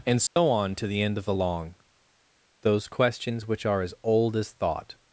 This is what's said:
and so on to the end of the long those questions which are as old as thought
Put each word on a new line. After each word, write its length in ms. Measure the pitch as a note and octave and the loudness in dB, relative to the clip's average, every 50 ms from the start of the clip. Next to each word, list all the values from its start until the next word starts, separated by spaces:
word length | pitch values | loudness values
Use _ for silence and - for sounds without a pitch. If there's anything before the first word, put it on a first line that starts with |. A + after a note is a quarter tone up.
| _ | _
and 160 | B2 B2 A#2+ | 2 2 2
so 260 | - - _ E3+ F3 D3+ | 2 2 _ 4 4 4
on 260 | A#2+ G#2+ G2+ F#2+ G2 | 4 2 0 -2 -4
to 120 | - A2+ | -4 -4
the 140 | G2+ G#2 G#2 | -2 0 0
end 160 | G#2 G#2 G#2 | 0 0 -2
of 80 | G#2 G2 | -2 -2
the 80 | G#2 | -2
long 440 | G2 F#2+ F#2 F2+ F2 E2+ D#2+ E2 F#2 _ _ _ _ _ _ _ _ _ _ _ _ _ _ _ _ _ | 0 0 0 0 -2 -4 -6 -8 -14 _ _ _ _ _ _ _ _ _ _ _ _ _ _ _ _ _
those 280 | - A2 G#2 G#2 - - | 0 2 2 2 0 -4
questions 580 | - - B2+ A#2+ A#2 - - B2 A#2 A#2 G#2 | 0 0 0 0 0 -4 -8 -6 -6 -6 -4
which 180 | A2 A2 - - | -4 -6 -2 0
are 160 | A2 G2+ G2 | 0 0 0
as 140 | F#2 F2 - _ - | -2 -4 -8 _ 0
old 320 | A2+ A2 A2 A2+ A2+ A2 | 2 2 4 2 2 0
as 160 | A2 G#2+ - | -2 -4 -4
thought 460 | - _ G2 E2+ D#2 D#2 E2 - - _ _ _ | -6 _ -2 -2 -2 -4 -8 -14 -20 _ _ _